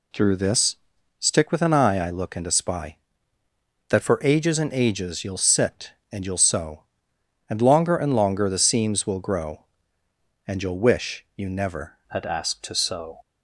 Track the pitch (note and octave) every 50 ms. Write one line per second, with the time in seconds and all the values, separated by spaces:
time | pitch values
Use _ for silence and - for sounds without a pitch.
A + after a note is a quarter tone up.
0 | _ _ - - G#2+ G2+ G2 F#2 G2 F#2+ A2 - - - - _ _ _ _ _
1 | _ _ _ _ - - - D#3 D3+ - - D#3 E3+ E3 D#3+ D3 C3 G#2+ G2 F#2+
2 | E2+ F2 F2 F2+ F2+ - - F#2 E2+ E2+ - - - - F2+ F2 D2+ D2+ - _
3 | _ _ _ _ _ _ _ _ _ _ _ _ _ _ _ _ _ _ - G#2+
4 | - - A#2+ - - C#3 C#3+ D#3 D3+ E3+ D#3 D3+ D#3 C#3 B2+ C3 B2 A#2 G2+ G2+
5 | F#2 F2+ E2+ - - G2+ F#2 F#2 - - - - B2 E2+ _ _ - - _ _
6 | _ _ - G#2 F2+ G2 F#2 E2+ - - - G2 E2 D#2 D2+ - _ _ _ _
7 | _ _ _ _ _ _ _ _ _ _ A2 G#2+ A#2 B2+ C#3+ D#3+ E3+ E3+ E3+ -
8 | D3 C#3+ C3+ A2+ G#2 G2 G2 F#2+ G#2 G2 F#2+ F2+ - - - A#2 A2 G#2+ G#2 G2
9 | - A2 G2 F#2 F#2 - G2 F2 D#2+ D#2 D#2 - _ _ _ _ _ _ _ _
10 | _ _ _ _ _ _ _ _ _ - G2 F#2+ F#2+ F#2 F2+ F#2 G#2+ B2 G2 -
11 | - - - - _ _ _ - G2+ F#2+ F#2 G2 G2 F#2+ F2 D2+ D2 - _ _
12 | _ _ - G2 - - F2 D#2 D#2 - - _ - - - - - - F#2+ E2+
13 | E2 D#2+ D#2+ - _ _ _ _